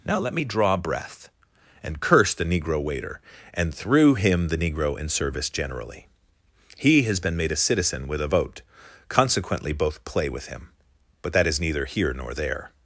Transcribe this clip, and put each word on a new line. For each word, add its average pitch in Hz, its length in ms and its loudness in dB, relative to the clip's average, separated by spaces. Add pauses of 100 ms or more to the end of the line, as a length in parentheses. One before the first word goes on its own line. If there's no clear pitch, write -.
Now, 101 160 -2
let 120 140 -2
me 160 100 -2
draw 104 340 2
breath - 520 -6 (540)
and 78 160 -8
curse - 340 6
the 85 120 -4
negro 80 360 0
waiter, 71 400 -6 (320)
and 82 200 -2
through 143 420 4
him 90 340 2
the 82 80 0
negro 78 420 -2
in 78 100 -6
service 67 400 -4
generally. 60 580 -8 (680)
He 147 260 6
has 107 160 0
been 85 180 -2
made 80 140 0
a 76 60 -2
citizen 85 500 -2
with 73 140 -4
a 73 60 -2
vote, 73 340 0 (480)
consequently 101 640 0
both 76 300 -2
play 78 260 -2
with 65 180 -10
him. - 220 -14 (520)
But 90 120 -6
that 87 140 4
is 73 120 0
neither 76 260 -2
here 73 280 -2
nor 62 200 -8
there. 71 380 -6 (140)